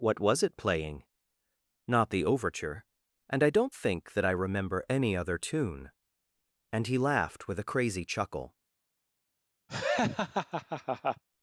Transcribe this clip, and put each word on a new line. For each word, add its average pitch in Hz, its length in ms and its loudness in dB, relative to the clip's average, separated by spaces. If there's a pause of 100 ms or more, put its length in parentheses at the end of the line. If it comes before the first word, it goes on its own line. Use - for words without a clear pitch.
What 110 180 2
was 107 220 4
it 190 160 0
playing? 78 460 -2 (840)
Not 117 220 4
the 90 160 2
overture 90 600 -2 (440)
and 135 140 2
I 151 80 6
don't 233 220 2
think - 420 -4
that 98 120 2
I 92 60 4
remember 95 580 -2
any 127 260 2
other 87 220 -2
tune..." 82 540 -4 (840)
And 110 140 0
he 127 100 0
laughed 127 520 0
with 87 100 -4
a - 100 -8
crazy 107 380 -2
chuckle. 80 480 -6 (3000)